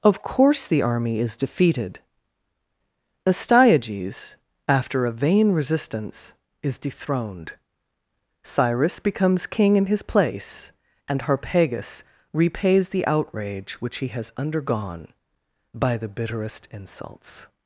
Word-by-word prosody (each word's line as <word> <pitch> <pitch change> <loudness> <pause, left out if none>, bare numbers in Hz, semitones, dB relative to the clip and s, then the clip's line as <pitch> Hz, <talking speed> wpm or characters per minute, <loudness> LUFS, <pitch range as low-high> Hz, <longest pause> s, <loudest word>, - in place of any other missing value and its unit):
Of 210 -3 +5
course 275 +1 +4
the 155 -4 +2
army 120 -2 -1
is 115 -1 -2
defeated 135 -1 0 1.3
Astyages, 155 - +4 0.3
after 130 -2 +1
a 120 - -1
vain 185 - +3
resistance, 150 - -3 0.3
is 140 -3 -2
dethroned 120 - -6 0.9
Cyrus 125 +7 +2
becomes 185 -3 +2
king 205 -2 +3
in 195 -1 +4
his 205 +1 +1
place - - -1 0.4
and 140 -1 -2
Harpagus 140 -1 0 0.3
repays 185 +4 +3
the 190 -1 -1
outrage 105 -10 -3
which 120 0 -7
he 130 - -4
has 115 -2 -7
undergone 120 - -4 0.7
by 120 -2 0
the 110 0 -7
bitterest 110 +1 -5
insults. 100 -5 -7
135 Hz, 110 wpm, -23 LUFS, 115-180 Hz, 1.3 s, Of